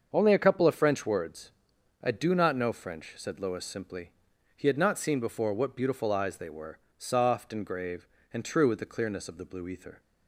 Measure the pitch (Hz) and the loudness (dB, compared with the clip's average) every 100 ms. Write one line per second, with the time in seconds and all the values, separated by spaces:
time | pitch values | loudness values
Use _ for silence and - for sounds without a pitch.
0 | _ 156 214 196 196 - 165 - 151 139 | _ 4 6 6 6 6 4 6 2 2
1 | 117 101 82 - - _ _ _ _ _ | 0 -2 -2 -10 -20 _ _ _ _ _
2 | 127 107 160 180 165 131 120 - 92 80 | -4 -2 0 4 2 2 -2 -2 -10 -10
3 | - - - 95 95 90 - 101 90 90 | -14 -10 -10 -6 -6 -6 -8 -10 -10 -12
4 | 85 _ _ _ _ _ 143 131 170 - | -12 _ _ _ _ _ 0 2 0 0
5 | - 139 113 - 110 101 135 120 131 127 | -2 -2 -2 -2 -2 0 -4 -2 -4 -2
6 | 110 98 98 - 82 78 78 - _ _ | -2 0 -2 -6 -12 -10 -14 -14 _ _
7 | - 123 123 113 - 110 95 90 90 90 | -2 2 2 0 -4 -8 -6 -6 -6 -8
8 | - _ _ 120 - 165 139 107 - - | -12 _ _ -8 -2 2 4 2 -6 -4
9 | 113 92 - 85 87 92 90 92 - - | -4 -4 -10 -14 -12 -10 -8 -10 -14 -20
10 | _ _ | _ _